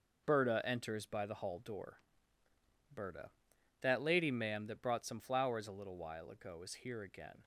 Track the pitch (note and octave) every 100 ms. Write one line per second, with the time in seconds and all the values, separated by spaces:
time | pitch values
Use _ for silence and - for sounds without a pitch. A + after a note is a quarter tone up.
0 | _ _ - D3 B2 A2+ - B2 - G#2+
1 | - A2 G#2 G#2+ G#2 F2 - G2 - -
2 | _ _ _ _ _ _ _ _ _ -
3 | G2 D#2 - _ _ _ _ _ C3 B2
4 | D3 F3 D#3+ B2 A2 G#2+ G#2+ G#2+ B2+ A#2
5 | - A2+ - C3 C3 A2+ G#2+ G2 G2 F2+
6 | E2 D#2+ E2 G#2 G2 E2 F#2 - B2+ A#2
7 | G2 - D2+ -